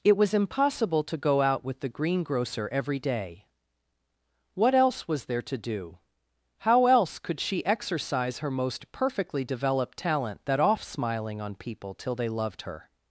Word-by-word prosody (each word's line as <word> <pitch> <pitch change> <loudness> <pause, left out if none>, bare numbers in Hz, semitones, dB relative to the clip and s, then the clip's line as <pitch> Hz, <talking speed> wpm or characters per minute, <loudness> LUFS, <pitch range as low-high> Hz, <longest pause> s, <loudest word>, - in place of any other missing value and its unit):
It 205 -1 +7
was 210 -1 +4
impossible 215 - +2
to 160 +2 -5
go 140 -2 +3
out 135 -1 +2
with 130 0 -7
the 135 - -3
greengrocer 140 -7 -1
every 135 +1 -1
day. 115 - -4 1.1
What 235 +7 +4
else 260 -1 +4
was 155 -6 -2
there 120 -1 -2
to 135 - -5
do? 105 -7 -7 0.6
How 235 +4 +6
else 250 -8 +5
could 165 -4 -5
she 190 - -1
exercise 150 - -1
her 145 -2 -3
most 130 -1 -3
perfectly 195 - -2
developed 135 0 -1
talent 145 - -2
that 135 0 +1
off 210 +7 +4
smiling 110 -2 -4
on 105 -1 -7
people 100 -2 -10
till 125 +5 -5
they 120 -1 -2
loved 110 -3 -4
her? - - -11
140 Hz, 165 wpm, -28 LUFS, 120-185 Hz, 1.1 s, It